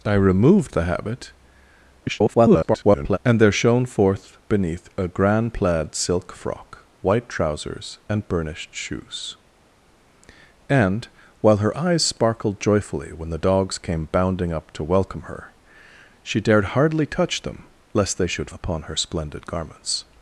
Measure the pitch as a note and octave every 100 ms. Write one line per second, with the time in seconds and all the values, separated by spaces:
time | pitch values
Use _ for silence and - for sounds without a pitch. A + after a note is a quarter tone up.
0 | A2 G2+ G2 F#2 B2+ G#3 C#3 D#2+ E2 E2
1 | - B2 - - _ _ _ _ _ _
2 | - - G#2+ - A2+ F3+ D#2+ A2 G#2 G2+
3 | C#2+ F#2+ B2+ A2+ G#2+ G2 A#2+ A#2+ B2 -
4 | G2 G2 - - _ G#2 F2 E2+ - -
5 | F2+ - G2 A2 A#2 - F#2+ E2 D2+ -
6 | - F2+ - - - - - - _ _
7 | F#2 A2+ A#2 - D#2+ D2+ - - - -
8 | - G#2 - F2 D#2 D#2+ - - - A#1+
9 | - - - - _ _ _ _ _ _
10 | _ _ - - - _ - C#3 F#2+ G#2
11 | - _ - _ G#2+ G#2 G#2+ - F3+ E3+
12 | - - A2+ A2+ A2 G2 - G#2 - D2+
13 | D#2+ D#2 D#2+ D#2+ F#2+ F#2+ F#2+ - - E2
14 | D#2 F#2 F#2 F#2 F2 D#2+ - - D#2 F#2+
15 | F#2 E2 - - - _ _ - - -
16 | - _ - A#2 A2 G#2+ G2 B2 D#3 D#3
17 | D3 - A#2 - - - - _ _ G#2+
18 | F#2+ - F2+ - D2 F2+ - E2 D#2 D#2
19 | - E2+ D2+ C#2+ - E2+ - - - -
20 | - _